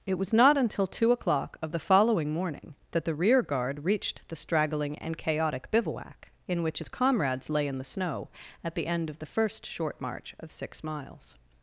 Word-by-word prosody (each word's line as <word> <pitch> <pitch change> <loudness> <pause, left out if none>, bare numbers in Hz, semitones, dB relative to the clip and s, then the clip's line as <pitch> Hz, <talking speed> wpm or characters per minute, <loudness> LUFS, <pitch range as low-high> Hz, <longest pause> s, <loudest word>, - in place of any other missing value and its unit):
It 190 -2 0
was 195 +3 -3
not 265 +6 +8
until 215 -7 +1
two 230 +5 +3
o'clock 150 - 0
of 160 -1 -5
the 170 - -2
following 190 -3 +4
morning 160 -2 -4 0.2
that 165 -2 -1
the 165 - 0
rear 210 - +5
guard 140 - -3
reached 205 +2 0
the 165 - -6
straggling 150 -1 0
and 160 0 -6
chaotic 155 -4 -1
bivouac 225 +1 -2 0.2
in 175 -2 -1
which 160 -1 -2
its 160 - -5
comrades 155 - +1
lay 150 -1 +1
in 135 -1 -4
the 130 - -7
snow 170 +3 -3 0.3
at 165 0 -5
the - - -2
end 165 -2 -1
of 150 - -14
the 155 - -9
first 220 +3 -1
short 160 -4 -5
march 125 -1 -7
of 160 -1 -10
six - - -5
miles. 150 -3 -8
160 Hz, 200 wpm, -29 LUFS, 150-195 Hz, 0.3 s, not